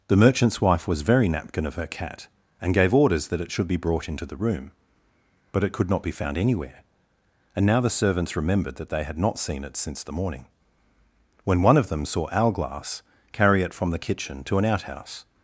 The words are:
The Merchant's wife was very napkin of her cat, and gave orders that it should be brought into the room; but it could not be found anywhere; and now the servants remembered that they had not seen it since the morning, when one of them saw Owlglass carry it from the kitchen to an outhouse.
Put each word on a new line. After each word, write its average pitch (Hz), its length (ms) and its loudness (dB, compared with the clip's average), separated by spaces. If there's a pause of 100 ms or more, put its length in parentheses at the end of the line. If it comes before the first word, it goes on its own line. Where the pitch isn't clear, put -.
The 98 100 6
Merchant's 120 420 6
wife 92 280 2
was 78 160 0
very 113 260 4
napkin 78 360 -4
of 71 100 -6
her 82 120 -6
cat, - 400 -12 (320)
and 92 140 -2
gave 92 200 4
orders 113 360 4
that 85 120 -4
it 85 100 -8
should 95 160 -2
be 87 100 0
brought 82 320 -2
into 76 160 -6
the 71 100 -12
room; 82 360 -4 (800)
but 95 120 2
it 95 100 -2
could 92 180 0
not 90 100 0
be - 100 -4
found 73 280 -4
anywhere; 90 440 -2 (720)
and 101 120 2
now 113 140 4
the 120 80 0
servants 90 460 0
remembered 85 420 0
that - 120 -10
they 78 140 -4
had 78 160 -8
not 104 180 0
seen 69 260 -6
it 69 140 -12
since - 260 -10
the 73 80 -12
morning, 76 360 -6 (960)
when 92 180 4
one 117 140 6
of 131 140 2
them 76 160 -4
saw 82 260 -4
Owlglass 87 720 -2 (320)
carry 101 280 4
it 85 120 -4
from 92 160 -2
the 82 100 -4
kitchen 69 460 -8
to 98 120 0
an 101 60 2
outhouse. - 640 -4 (180)